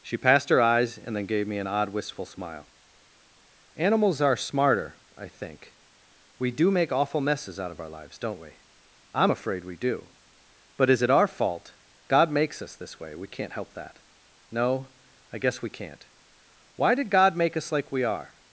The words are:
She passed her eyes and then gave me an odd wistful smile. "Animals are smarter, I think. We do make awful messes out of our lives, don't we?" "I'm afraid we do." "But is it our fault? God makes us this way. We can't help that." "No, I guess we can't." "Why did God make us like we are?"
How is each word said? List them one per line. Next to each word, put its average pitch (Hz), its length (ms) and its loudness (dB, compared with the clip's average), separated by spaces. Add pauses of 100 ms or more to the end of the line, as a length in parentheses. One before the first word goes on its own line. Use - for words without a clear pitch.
She - 160 -6
passed 135 320 4
her 151 100 6
eyes 117 400 4
and 113 160 -8
then 104 120 -2
gave 104 200 0
me 104 120 -4
an 98 80 -4
odd 104 220 0
wistful 98 360 -6
smile. 82 420 -12 (1080)
"Animals 196 440 2
are 139 160 4
smarter, 120 640 0 (180)
I 101 120 -12
think. - 480 -14 (640)
We 127 100 0
do 151 220 2
make 175 200 0
awful 139 300 0
messes 135 380 -4
out 90 100 -4
of 80 100 -10
our 80 100 -10
lives, 78 280 -16
don't 107 220 -6
we?" 78 180 -18 (560)
"I'm 147 180 2
afraid 95 360 -4
we 90 100 -10
do." 120 340 -4 (680)
"But 127 120 4
is 123 120 4
it 123 100 2
our 170 160 6
fault? 90 480 -4 (320)
God 151 240 4
makes 151 300 -2
us - 160 -12
this - 240 -14
way. 78 120 -10
We 87 140 -10
can't - 260 -8
help 101 200 -8
that." - 260 -14 (520)
"No, 127 360 -2 (460)
I 113 60 -8
guess 127 220 -2
we 117 80 -6
can't." - 380 -14 (680)
"Why 175 180 2
did 254 140 -4
God 190 260 4
make 170 220 0
us - 160 -6
like 143 180 -2
we 131 140 0
are?" 95 300 -4 (180)